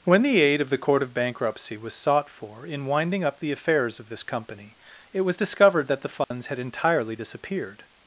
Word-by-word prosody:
When 185 +4 +6
the 265 -7 +5
aid 145 0 +5
of 140 -2 -3
the 135 - +1
Court 140 -1 +2
of 125 -3 -9
Bankruptcy 120 -3 -3
was 110 +1 -7
sought 145 0 +2
for 110 +1 -16
in 140 -4 -8
winding 165 +7 0
up 140 -1 -2
the 150 -1 -4
affairs 135 -6 0
of 120 -2 -18
this 115 - -4
company, 110 -3 -9 0.4
it 190 - -1
was 180 -1 0
discovered 195 -6 +5
that 140 -1 0
the - - -9
funds 125 -4 -4
had 140 - -6
entirely 125 -2 -1
disappeared. 115 -1 -7
140 Hz, 210 wpm, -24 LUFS, 120-160 Hz, 0.4 s, When